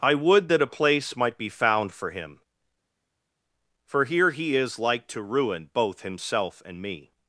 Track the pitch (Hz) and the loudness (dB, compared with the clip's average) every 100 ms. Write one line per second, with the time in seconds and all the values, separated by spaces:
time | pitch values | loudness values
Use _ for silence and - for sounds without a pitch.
0 | 131 147 160 202 170 160 135 - 147 147 | 2 2 6 4 4 2 2 2 2 2
1 | 135 120 120 - 107 - 117 110 104 - | -2 -2 -2 -2 -12 0 2 4 0 -6
2 | 85 90 76 71 _ _ _ _ _ _ | -10 -8 -12 -16 _ _ _ _ _ _
3 | _ _ _ _ _ _ _ _ _ 143 | _ _ _ _ _ _ _ _ _ -2
4 | 131 170 180 143 160 135 127 - 117 120 | 0 2 0 0 -2 0 -2 -2 -2 -2
5 | - 120 101 135 123 87 78 123 110 90 | -4 -12 -4 -2 -2 -4 -4 -2 -2 -2
6 | 98 92 - 113 92 - - 87 101 82 | -12 -10 -4 -2 -2 -8 -16 -12 -10 -12
7 | 69 _ | -16 _